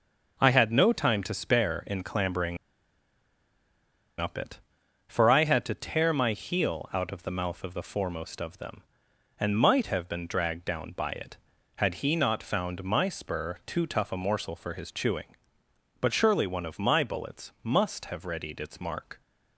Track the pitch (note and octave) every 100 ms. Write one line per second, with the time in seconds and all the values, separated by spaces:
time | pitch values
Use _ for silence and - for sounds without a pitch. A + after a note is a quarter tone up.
0 | _ _ _ _ C3 B2+ A2 A#2 G#3 A#3
1 | C3 G#2+ - G2+ - A#2+ F#2+ D#2+ - G2
2 | - G#2+ F#2+ F2+ E2+ F2 _ _ _ _
3 | _ _ _ _ _ _ _ _ _ _
4 | _ - - - - - _ _ _ _
5 | _ - A2+ C#3 D#3 C3 - G#2+ - D#3+
6 | E3 D3 B2 G#2 - F3+ C3+ E2 - F#2+
7 | F2+ F2+ - F#2 F2+ E2+ F2+ F2+ - G#2
8 | F#2 E2 E2 - E2+ - - - _ _
9 | _ _ _ _ G#2+ G#2 D3+ C4+ - F#2+
10 | E2+ F2 E2+ F#2 E2+ E2+ F2 E2 E2 F2
11 | D#2 - - - _ _ _ - G2 F2+
12 | C#3 E3 B2+ A2 - G2 F2+ F2+ F#2 A2+
13 | F#3+ - - D#2+ D#2+ F2+ - F3 E3 A#2
14 | G2+ F#2 F#2 G#2 - E2 F2 E2 D#2+ -
15 | A#2 E2 - _ _ _ _ _ _ _
16 | B2 - A3 G3 G2 F2+ F2 - G#2 D#3
17 | B2+ D#2+ D#2+ - - _ A2+ D3+ G#3+ -
18 | - E2+ F2 E2 D#2 D2+ D2+ - F2 D#2
19 | - - _ _ _